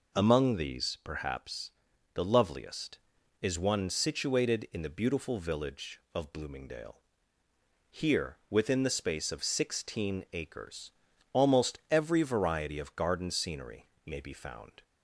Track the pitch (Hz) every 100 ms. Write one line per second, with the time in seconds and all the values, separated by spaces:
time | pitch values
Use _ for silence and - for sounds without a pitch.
0 | _ - 104 123 135 101 71 64 - -
1 | - 76 71 62 - - - _ _ _
2 | _ - 90 120 98 65 53 - - -
3 | _ _ _ _ 101 82 95 104 92 -
4 | 156 147 143 127 123 113 - 92 78 82
5 | 117 139 - 113 85 76 71 67 - -
6 | _ 87 76 80 76 67 65 60 53 -
7 | _ _ _ _ _ _ _ _ _ -
8 | 156 110 65 - _ 104 110 131 131 -
9 | - 78 - 73 - - - - - -
10 | 101 95 - 87 78 - 50 - - _
11 | _ _ _ 127 139 131 120 - _ 156
12 | 156 170 143 117 90 80 76 73 71 -
13 | 85 90 90 - 92 73 62 55 _ _
14 | - 71 71 64 67 58 52 - _ _